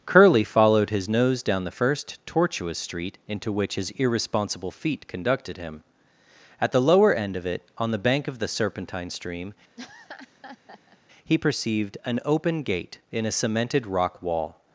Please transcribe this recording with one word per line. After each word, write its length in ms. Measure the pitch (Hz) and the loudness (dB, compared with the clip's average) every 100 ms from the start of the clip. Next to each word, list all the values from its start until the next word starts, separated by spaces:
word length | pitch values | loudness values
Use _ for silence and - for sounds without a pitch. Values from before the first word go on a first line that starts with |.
Curly 380 | - 180 196 123 | 6 8 10 8
followed 460 | 104 117 110 107 101 | 4 6 6 6 4
his 180 | 104 92 | -2 0
nose 360 | 113 127 127 | 0 2 0
down 200 | - 95 | -2 -2
the 80 | 90 | -2
first 560 | - 123 147 - - | -2 -2 -2 -8 -16
tortuous 540 | - 160 170 - 87 80 | -4 -2 -2 -2 -6 -6
street 400 | - 87 90 - - | -8 -8 -8 -10 -10
into 240 | 104 113 | -6 -4
which 240 | 101 98 | -2 -2
his 160 | - 92 | -4 -6
irresponsible 800 | - 131 117 - 107 104 90 90 | -2 0 0 0 -2 -2 -6 -10
feet 360 | - 160 139 - | -6 -6 -6 -8
conducted 500 | 95 90 135 - 85 | -6 -2 -2 -4 -10
him. 260 | 82 78 _ _ _ _ _ _ - _ | -12 -12 _ _ _ _ _ _ -20 _
At 120 | 120 | 0
the 80 | 127 | 2
lower 320 | 131 185 208 | 6 6 6
end 240 | - 101 92 | 2 -2 -4
of 100 | 87 | -4
it, 200 | 90 _ - | -4 _ -6
on 140 | 113 | -2
the 80 | 110 | 0
bank 280 | 113 139 147 | 2 0 -2
of 120 | 127 | -6
the 100 | 101 | -6
serpentine 600 | - 104 - 90 92 87 | -2 -4 -4 -8 -8 -8
stream, 420 | - 87 87 92 104 _ - - - - - 277 _ 262 269 - - _ _ _ - | -10 -8 -8 -10 -14 _ -20 -18 -20 -20 -20 -20 _ -20 -20 -20 -20 _ _ _ -20
he 140 | - 160 | -2 0
perceived 640 | 156 - - 107 101 - | 0 -2 -2 -2 -2 -6
an 140 | 127 117 | -6 -4
open 380 | 143 156 170 165 | 0 0 0 -4
gate 360 | 127 90 - - _ | -2 -4 -4 -18 _
in 140 | 113 | -4
a 60 | 110 | -2
cemented 560 | - 117 110 123 143 110 | -2 -2 -2 0 -2 0
rock 340 | 92 90 - | 0 0 -2
wall. 380 | 87 82 80 - _ | -4 -4 -4 -12 _